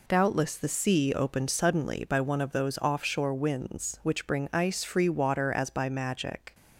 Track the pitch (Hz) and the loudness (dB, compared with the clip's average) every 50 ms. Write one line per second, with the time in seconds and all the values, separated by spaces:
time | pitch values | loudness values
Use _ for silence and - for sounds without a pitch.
0 | _ _ 185 180 190 208 - - 151 - - - - 147 - - - 208 196 156 | _ _ 4 4 4 4 4 2 0 0 -2 -4 -4 -4 -2 0 2 4 4 4
1 | 139 135 - - 135 135 - 131 131 135 - - 175 170 175 165 143 - 57 - | 4 2 2 0 0 0 0 -2 -2 -2 0 2 2 4 4 2 0 -2 -4 -6
2 | - - 139 135 135 139 143 143 139 139 - 135 135 139 135 - - 147 143 143 | -4 -2 0 0 0 0 0 -2 -2 -2 -2 -2 -2 -2 -2 0 0 0 0 0
3 | - - - 156 143 139 135 131 143 151 143 127 135 - - - - - - - | -2 -4 -2 0 0 0 0 0 0 0 0 -2 -6 -8 -8 -6 -6 -8 -8 -2
4 | - 160 156 - - - 151 143 143 - - 170 175 185 185 - - - - 185 | -2 -2 -2 -2 -2 -2 -2 -2 0 -2 0 0 0 0 -2 -4 -6 -2 0 2
5 | 180 180 156 143 139 135 139 139 139 139 - - 135 - _ 139 131 131 131 135 | 2 2 2 2 0 0 2 0 0 0 0 0 -2 -2 _ -4 -2 -2 -2 -2
6 | 131 131 127 - - - - - _ - _ - - - - | -4 -4 -4 -4 -6 -8 -8 -10 _ -20 _ -20 -20 -20 -20